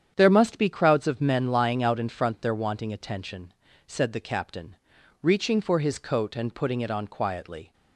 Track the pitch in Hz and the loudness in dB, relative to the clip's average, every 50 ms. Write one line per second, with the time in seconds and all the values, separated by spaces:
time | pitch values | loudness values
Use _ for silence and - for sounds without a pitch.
0 | _ _ _ - 190 190 196 208 233 220 - - 220 185 - - 175 156 151 147 | _ _ _ 6 6 8 8 6 6 4 2 -2 -2 -2 0 4 4 6 6 4
1 | - 156 135 - 147 139 131 127 127 123 123 120 120 120 120 127 123 117 117 113 | 2 -2 -2 0 0 2 2 2 0 0 2 2 2 2 0 0 0 0 0 0
2 | 117 117 - - 127 117 110 _ - 117 113 107 110 107 107 104 113 110 104 - | -4 -6 -2 -2 -2 -2 -2 _ -4 -4 -2 -2 -2 -4 -4 -4 -6 -8 -8 -10
3 | - - 110 95 90 - 101 92 87 90 _ _ _ _ _ _ _ - - - | -8 -8 -8 -8 -8 -10 -12 -14 -14 -18 _ _ _ _ _ _ _ -14 -4 -4
4 | 139 117 113 113 _ - 120 98 90 - - 92 82 85 - _ _ _ _ _ | -4 -2 -2 -8 _ -4 -4 -4 -4 -6 -12 -14 -14 -14 -20 _ _ _ _ _
5 | _ _ _ _ - 156 196 202 - - 226 214 - - 175 165 147 151 131 - | _ _ _ _ 0 0 2 2 0 0 -2 0 0 0 0 0 0 -2 -4 -4
6 | - - 135 120 107 104 - 120 113 117 _ - 151 127 123 120 120 110 110 104 | -6 -2 -2 -2 -2 -2 -6 -6 -6 -6 _ -4 -4 -4 -2 -4 -4 -4 -4 -6
7 | 104 101 - - 110 98 92 87 78 - 85 78 80 _ _ _ _ _ _ | -6 -8 -6 -4 -4 -4 -4 -6 -10 -12 -14 -14 -14 _ _ _ _ _ _